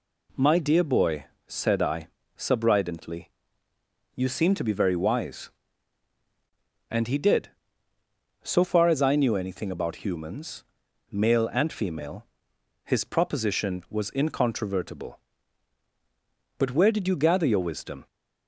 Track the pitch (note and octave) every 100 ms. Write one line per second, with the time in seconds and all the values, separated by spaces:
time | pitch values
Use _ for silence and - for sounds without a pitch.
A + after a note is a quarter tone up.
0 | _ _ _ - C#3 F3 C#3+ E3 E3 B2
1 | E2+ D2+ - _ _ - - G2 E2 D#2+
2 | D#2+ _ _ _ - A#2+ A2+ G#2 F2 E2
3 | - E2+ - _ _ _ _ _ _ _
4 | _ - B2+ - E3+ G3 A#2 G2 F#2+ F2
5 | G2 A#2+ E2 - - _ _ _ _ _
6 | _ _ _ _ _ _ _ _ _ A#2
7 | A2+ C#3+ F3+ D3 - _ _ _ _ _
8 | _ _ _ _ - - F#3 F3 E3+ C#3+
9 | C3+ D3 C3+ G2+ F#2 F#2 G2 F2 E2+ -
10 | G2+ E2+ D#2 A2+ E3 - _ _ _ _
11 | _ G2+ A2 A#2 A2+ A#2 D3+ - F#2+ D#2
12 | D2 E2+ - _ _ _ _ _ - B2
13 | - - F3 C3+ A2 - G2+ F#2 - G#2+
14 | G2+ - D3+ - A#2+ A2+ G#2 G2 F2 D2+
15 | C2 - _ _ _ _ _ _ _ _
16 | _ _ _ _ _ _ C3 B2+ G3+ G#3+
17 | F3+ E3 D#3 F#3 D#3 G2+ F2 D#2 - C#2
18 | - _ _ _